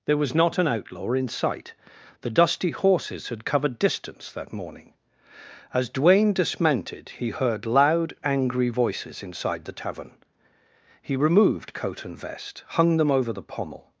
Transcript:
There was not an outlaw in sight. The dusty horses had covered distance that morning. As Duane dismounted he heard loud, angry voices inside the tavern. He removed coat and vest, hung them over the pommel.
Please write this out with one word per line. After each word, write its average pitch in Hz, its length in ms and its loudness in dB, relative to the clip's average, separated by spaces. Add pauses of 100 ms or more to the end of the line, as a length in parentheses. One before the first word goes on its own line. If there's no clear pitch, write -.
There 151 120 2
was 143 180 0
not 165 220 2
an 180 100 2
outlaw 104 460 -2
in 131 140 0
sight. - 460 -4 (480)
The 120 80 -4
dusty 165 420 2
horses - 580 0
had 113 160 -6
covered 139 340 0
distance - 520 -4
that - 220 -8
morning. 82 400 -10 (800)
As 127 160 0
Duane 190 440 4
dismounted 147 840 0
he 120 120 -2
heard 110 360 -2
loud, 151 480 4 (100)
angry 127 460 0
voices 113 540 -2
inside 85 420 -6
the 98 60 -8
tavern. 80 420 -10 (880)
He 139 140 -4
removed 156 580 4
coat - 300 -6
and 85 140 -10
vest, - 520 -12
hung 165 280 4
them 156 120 4
over 131 220 2
the 101 100 -6
pommel. - 480 -10 (100)